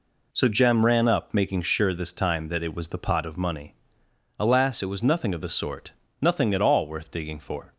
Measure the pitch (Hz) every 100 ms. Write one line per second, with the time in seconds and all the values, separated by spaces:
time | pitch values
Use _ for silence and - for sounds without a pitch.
0 | _ _ _ - 123 107 123 117 113 120
1 | 117 95 - 107 95 92 82 - 101 87
2 | 87 - 92 82 80 82 82 80 82 -
3 | - 85 80 85 90 76 73 _ _ _
4 | _ _ _ - 107 127 135 123 95 98
5 | 120 165 107 85 85 - 78 69 - _
6 | _ _ 156 - 113 95 110 139 76 80
7 | - 85 78 76 - 73 -